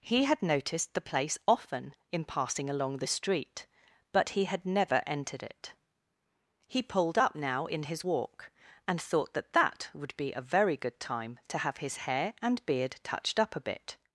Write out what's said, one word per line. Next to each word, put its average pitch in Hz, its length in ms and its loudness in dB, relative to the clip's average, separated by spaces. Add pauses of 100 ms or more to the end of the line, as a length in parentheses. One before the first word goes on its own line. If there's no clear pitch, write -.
He 247 240 2
had 294 160 2
noticed 160 520 0
the - 80 0
place 147 360 -2 (100)
often 139 460 0 (180)
in 165 140 -2
passing 139 440 -2
along 139 280 -2
the 131 100 -2
street, - 600 -2 (440)
but - 180 4
he 196 160 2
had 190 200 -4
never 185 400 2
entered 143 380 -6
it. - 300 -14 (920)
He 254 140 0
pulled 170 360 2
up - 180 4
now 143 320 -2
in 156 160 -2
his 156 220 -6
walk, 165 480 -2 (360)
and 170 140 0
thought - 320 0
that - 200 -6
that - 400 2
would 143 220 -10
be 139 180 -4
a 131 80 -6
very 175 360 4
good - 220 -4
time 117 400 -6 (100)
to - 80 -4
have 139 200 -2
his 139 200 -6
hair 143 440 -2
and 240 240 0
beard 131 360 0
touched - 380 -2
up - 160 2
a 156 40 -4
bit. - 360 -8 (180)